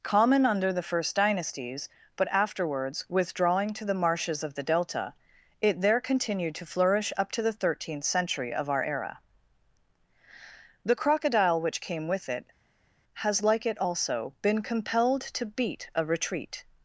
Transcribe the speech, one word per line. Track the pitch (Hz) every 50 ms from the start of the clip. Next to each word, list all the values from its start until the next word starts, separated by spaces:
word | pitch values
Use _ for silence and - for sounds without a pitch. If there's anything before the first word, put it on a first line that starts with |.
| -
Common | - - 202 226 247 269 277 262
under | 247 208 196 185 190 185
the | 180
first | - - 175 170 165 - -
dynasties, | 202 202 214 208 185 160 - - 147 123 120 127 147 - - _ _ - _ _
but | - 190 180
afterwards | - 190 208 196 - - 180 156 143 135 131 135 139 - -
withdrawing | _ 175 185 180 - - - 180 175 180 190 202 214 208
to | - 220
the | 202 196
marshes | 190 175 165 165 165 - - 156 147 165
of | 147 139
the | 147 139
Delta, | 156 156 170 175 - - 127 98 92 - _ _ _ _ _ _ _ _ _
it | - 214 180 180
there | 185 202 220 247
continued | - - 269 254 - - 208 190 175 160 156
to | - 170
flourish | - - 175 180 185 196 214 208 - - -
up | 196 - -
to | - 220
the | 226 214
thirteenth | - - 175 - _ - - 156 147 -
century | - - 180 180 175 - 147 127 120
of | - - 143
our | 143 143 135
era. | - 147 147 131 104 - - - _ _ _ _ _ _ _ _ _ _ _ _ _ _ _ _ _ _ _ _ _ - - - - - - - - - _ _ _
The | 196 240
crocodile, | - - 294 302 302 - 285 233 220 196 180 165 165
which | 160 165 - -
came | - - 175 160 156
with | 160 185 190 - -
it, | 123 123 - _ _ _ _ _ _ _ _ _ _ _ _ _ _
has, | - - 214 202 196 202
like | 214 220 220 -
it | 233 202 -
also, | 190 180 175 - - - 127 117 110 170 - _
been | - 202 214 220
compelled | 208 - 226 226 214 - 220 233 233 254 269 262
to | - - - - 240
beat | 208 - - 247 208 - - - - _
a | 165 160
retreat. | 151 165 165 - - 190 151 - _ - - - - _ _